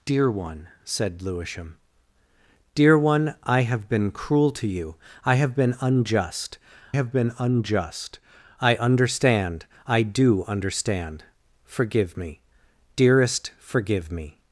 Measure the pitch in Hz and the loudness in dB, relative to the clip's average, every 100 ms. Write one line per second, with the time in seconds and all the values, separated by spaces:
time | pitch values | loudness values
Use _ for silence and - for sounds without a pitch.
0 | - 139 135 101 85 78 82 _ - - | -2 0 2 0 -8 -12 -16 _ -10 -4
1 | 104 87 95 90 85 - 82 82 _ _ | -4 -4 -8 -6 -8 -12 -16 -20 _ _
2 | _ _ _ _ _ _ _ - 151 156 | _ _ _ _ _ _ _ 4 6 6
3 | 151 151 151 - - 123 120 120 101 113 | 4 2 0 -4 0 0 2 -2 -2 0
4 | 104 - - 147 147 139 110 90 80 - | 0 -4 0 2 2 0 -6 -4 -8 -12
5 | - - - 127 143 131 123 123 127 131 | -20 -6 0 2 2 2 0 0 0 2
6 | 107 110 87 - - - _ - - 139 | 2 0 -2 -8 -12 -14 _ -20 -6 -4
7 | 123 127 120 117 123 123 101 104 80 - | -2 0 -2 -2 0 0 0 -2 -2 -12
8 | - - _ - - _ 120 117 120 127 | -14 -18 _ -20 -20 _ 0 2 2 2
9 | 123 - 135 110 90 82 - - - 117 | 2 2 2 2 0 -6 -14 -18 -2 0
10 | 110 104 131 98 92 101 95 - - 95 | 0 2 4 2 -2 -4 -4 -4 -4 -4
11 | 80 78 - _ _ _ _ - 110 113 | -6 -12 -20 _ _ _ _ -4 0 0
12 | 92 - 85 76 _ _ _ _ _ - | -2 -6 -12 -12 _ _ _ _ _ 2
13 | 127 131 123 - - _ - 127 101 101 | 6 6 4 -2 -8 _ -4 -4 -2 -4
14 | 80 85 73 _ _ | -4 -10 -10 _ _